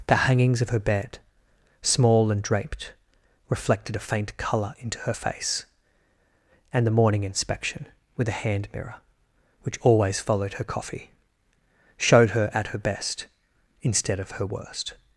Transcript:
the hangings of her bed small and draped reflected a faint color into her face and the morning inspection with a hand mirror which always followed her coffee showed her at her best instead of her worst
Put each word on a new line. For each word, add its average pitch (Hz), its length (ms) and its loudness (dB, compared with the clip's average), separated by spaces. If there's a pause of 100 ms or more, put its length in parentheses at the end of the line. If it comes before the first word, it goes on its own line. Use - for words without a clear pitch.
the - 200 2
hangings 123 340 4
of 120 80 -2
her 120 100 0
bed 101 400 -2 (640)
small 113 500 4
and 104 100 0
draped - 520 -4 (560)
reflected 107 460 -2
a - 40 -4
faint 107 360 -4
color 104 440 -4
into 113 200 -8
her - 140 -4
face - 560 -6 (1040)
and 120 140 2
the 113 40 4
morning 107 340 4
inspection - 640 -6 (300)
with 113 120 -2
a 107 100 -6
hand 101 340 -4
mirror - 280 -10 (640)
which - 180 -6
always 107 380 4
followed 101 360 -2
her 117 100 -8
coffee - 460 -10 (880)
showed 117 340 6
her 107 240 0
at 107 140 -2
her 107 100 -8
best - 480 -6 (560)
instead 101 360 -2
of 95 140 -10
her 101 140 -4
worst - 480 -10 (240)